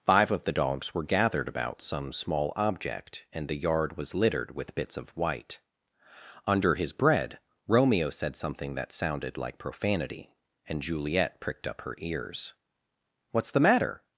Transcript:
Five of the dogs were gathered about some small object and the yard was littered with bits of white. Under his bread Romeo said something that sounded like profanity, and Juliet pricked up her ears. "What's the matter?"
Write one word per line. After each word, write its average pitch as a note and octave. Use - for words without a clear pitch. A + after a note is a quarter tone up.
Five G2+
of F#2
the E2+
dogs C#2
were E2+
gathered F2
about A#1+
some C#2
small D2
object F#2
and D#2
the D2+
yard D#2+
was D2+
littered F2
with C2+
bits -
of B1+
white. D#2+
Under F#2
his D#2
bread A2+
Romeo A2
said C#2+
something C#2+
that C2
sounded C#2
like B1+
profanity, D2
and D#2
Juliet D#2
pricked -
up -
her B1+
ears. -
"What's A#2
the -
matter?" G3+